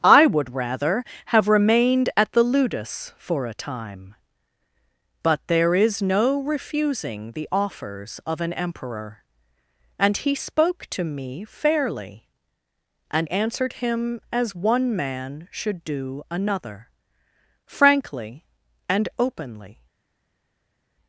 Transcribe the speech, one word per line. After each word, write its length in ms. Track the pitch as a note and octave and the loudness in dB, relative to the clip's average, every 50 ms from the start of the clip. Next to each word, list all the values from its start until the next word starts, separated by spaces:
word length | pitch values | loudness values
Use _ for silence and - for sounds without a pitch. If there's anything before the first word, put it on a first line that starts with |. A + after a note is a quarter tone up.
| - | 10
I 220 | F#3 A3+ C#4 D#4+ | 10 10 10 10
would 280 | - F3 D3+ C#3 B2+ B2 | 8 4 2 0 0 -4
rather 500 | C3 B2 A#2+ C3 B2 C#3+ D#3 F#3 A#3+ B3 - - - - | -4 -2 -2 -2 0 0 0 0 0 -2 -6 -16 -18 -6
have 200 | - - A3 F#3+ | 4 4 4 6
remained 600 | G#3 G#3 G#3 G#3 G#3+ A3+ A#3 A#3+ B3+ B3+ B3+ B3+ - - | 6 4 6 6 4 4 4 4 4 2 2 2 2 2
at 140 | - G#3+ - | 0 0 2
the 120 | - A#3 A#3 | 4 2 2
ludus 680 | A#3+ B3 C#4 C4+ G#3+ - A2+ G#2+ - - - - - - | 4 4 2 2 2 -2 -4 -6 -8 -10 -14 -14 -16 -18
for 280 | _ - - E3+ C#3+ B2+ | _ -6 -4 -2 -2 -2
a 80 | A#2 A2 | -4 -6
time; 640 | - - D3 C3 A#2+ A2+ G#2 G2 F#2 F#2 F#2+ G#2 _ _ _ _ _ _ _ _ _ _ _ _ _ _ _ _ _ _ _ _ _ | -8 -8 -8 -6 -6 -6 -8 -10 -12 -14 -18 -20 _ _ _ _ _ _ _ _ _ _ _ _ _ _ _ _ _ _ _ _ _
but 200 | - E3 D#3 - _ | 0 0 0 0 _
there 300 | - E3+ E3 E3+ E3+ F3 | 0 2 2 4 4 4
is 260 | F#3 G#3 A3+ G#3 - | 4 2 2 2 -2
no 400 | G3+ F#3 F#3+ G3+ A3+ C4 C#4 C#4+ | -2 0 2 2 2 2 0 0
refusing 920 | C4+ C#4 D4+ C4+ - - - D4 D4+ D4 C4+ - - C3+ G#2+ G#2 G#2+ A2+ A2+ | -2 -2 -4 -4 -6 -4 -4 -2 0 -2 -2 -4 -6 -8 -8 -8 -8 -8 -8
the 140 | D3+ D#3 - | -8 -6 -2
offers 680 | - G3 G3+ G3 - - - G#2 G2+ G2 G2+ G2+ - - _ | -2 -2 -2 -2 -6 -10 -10 -10 -8 -10 -10 -12 -14 -10 _
of 160 | - D#3+ D3+ | -6 -4 -2
an 100 | E3+ E3 | -2 -4
emperor, 720 | E3+ - F3+ F3 E3+ - - B2+ A#2 G#2+ G#2+ G#2+ A2 _ _ _ _ _ _ _ _ _ _ _ _ _ _ _ _ - | -2 -4 -4 -6 -6 -8 -8 -8 -6 -8 -8 -10 -14 _ _ _ _ _ _ _ _ _ _ _ _ _ _ _ _ 0
and 180 | G3 G3+ G3+ | 2 2 2
he 160 | - - C#4 C#4 | 0 -2 -2 -2
spoke 540 | - - - _ - D#4 F4+ F4+ _ - _ | -2 -6 -2 _ 2 2 2 2 _ -10 _
to 140 | - - F3 | -6 -4 -4
me 420 | D#3+ D3 C#3 C3+ B2+ B2+ D#3 G#3+ | -4 -4 -6 -6 -8 -8 -10 -12
fairly, 840 | - - - - D4+ D#4+ D#4 C#4 A#3 C#3+ A2+ G2+ F#2+ G2 A2 _ _ _ _ _ _ _ _ _ _ _ _ _ _ _ _ _ _ | -14 -12 0 0 2 2 2 0 -2 -4 -6 -8 -10 -14 -18 _ _ _ _ _ _ _ _ _ _ _ _ _ _ _ _ _ _
and 180 | - D#3+ E3 | -2 -2 -2
answered 560 | - - G3 G#3+ A#3 - - B3+ B3+ - - | 0 -2 -2 0 -2 -2 -4 -4 -4 -4 -4
him 400 | B3 A#3+ A#3 A#3 A#3 A#3+ A#3+ A3 _ _ | -4 -2 -2 -2 -2 -4 -6 -8 _ _
as 240 | - A#3+ B3 G#3+ - | -2 -2 -2 -2 -4
one 400 | F3 F3 G#3+ A#3 B3+ B3+ B3 A3+ | -2 0 2 2 2 2 0 0
man 540 | F3+ C#3+ C3+ C3 C3 C3 C3+ C#3 D3+ E3+ - | 0 -2 -2 -4 -6 -6 -8 -8 -10 -14 -14
should 320 | - - - G#3+ G3 E3+ | -12 -6 -4 -4 -6 -4
do 400 | _ - D3 C#3 C3+ C3 C3+ C#3 - _ | _ -4 -4 -4 -4 -6 -8 -10 -8 _
another, 640 | E3+ F3+ G3 G#3 G3+ F#3 - A2 G#2 G2 A2+ _ _ _ _ _ _ _ _ _ _ _ _ _ _ _ _ | -4 -2 0 0 -2 -2 -4 -8 -12 -14 -18 _ _ _ _ _ _ _ _ _ _ _ _ _ _ _ _
frankly 800 | _ - - C#4+ C#4+ C#4+ C#4 - - - B2+ A2 A2 A#2+ D#3 _ _ _ _ _ _ _ _ _ | _ 2 6 6 6 6 4 -2 -4 -8 -8 -8 -8 -12 -16 _ _ _ _ _ _ _ _ _
and 220 | - F#3 G#3 A3 - _ - | 0 0 0 0 -2 _ -2
openly." 640 | A#3+ C4 _ - D3+ B2 A2+ G#2+ G#2 F#2+ A2+ _ _ _ _ _ _ _ _ _ _ _ _ _ _ _ _ _ _ _ _ _ _ _ _ _ _ | -2 -2 _ -6 -10 -10 -10 -12 -14 -16 -20 _ _ _ _ _ _ _ _ _ _ _ _ _ _ _ _ _ _ _ _ _ _ _ _ _ _